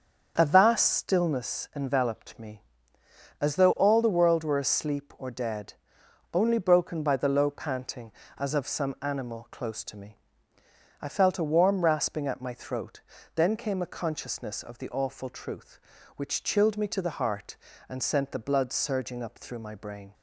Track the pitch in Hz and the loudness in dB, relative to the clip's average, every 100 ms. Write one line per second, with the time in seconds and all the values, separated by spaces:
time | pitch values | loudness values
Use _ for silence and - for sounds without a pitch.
0 | _ _ _ - 151 185 214 233 - - | _ _ _ 2 6 8 8 4 0 -2
1 | - 185 170 135 - - - 143 139 135 | 0 2 2 0 -4 -10 -8 -6 0 2
2 | 123 110 - - 110 104 _ _ _ _ | 0 -2 -12 -14 -14 -14 _ _ _ _
3 | _ - - _ 147 143 185 - 202 226 | _ -20 -20 _ -2 4 4 6 4 6
4 | 226 175 170 165 156 143 131 - 151 143 | 4 4 4 4 2 0 0 -2 -2 -4
5 | _ - 131 123 117 107 104 - _ _ | _ -12 -10 -4 -4 -4 -8 -18 _ _
6 | _ _ _ 175 233 233 185 180 175 165 | _ _ _ 0 2 2 6 4 4 -2
7 | 147 135 139 139 147 - 156 131 127 - | 0 2 2 2 0 -2 -6 -4 -6 -12
8 | 113 - - - 139 147 131 - 139 - | -14 -18 -20 -6 -2 -2 -2 -4 -4 -2
9 | 143 143 123 117 - - 117 110 - 104 | -4 -4 -6 -8 -12 -6 -6 -6 -12 -14
10 | 101 - _ _ _ _ _ _ _ _ | -16 -18 _ _ _ _ _ _ _ _
11 | 143 - 185 180 151 160 185 196 170 151 | -8 2 2 2 0 4 4 4 2 2
12 | - 156 143 - 127 120 - 120 98 - | -2 -4 -4 -4 -8 -10 -6 -6 -6 -14
13 | _ - - - 175 220 220 185 175 - | _ -20 -8 0 2 2 -2 -4 -4 -4
14 | 170 156 117 - 113 - - 120 127 131 | -4 -4 -8 -8 -8 -8 -12 -10 -8 -4
15 | 135 - 127 - - 95 - - _ - | -4 -4 -10 -8 -8 -8 -10 -20 _ -20
16 | - - 143 - - 202 214 208 208 - | -20 -10 -6 -6 -2 2 2 2 -4 -2
17 | 170 - 123 104 - - - - - 131 | -4 -2 -2 -2 -8 -20 -20 -20 -12 -8
18 | - 147 139 127 127 139 131 - - 131 | -2 -2 -2 -6 0 0 0 -4 -2 -4
19 | 120 123 117 - - 120 107 107 104 104 | -4 -8 -8 -10 -12 -10 -10 -10 -10 -10
20 | 98 _ | -14 _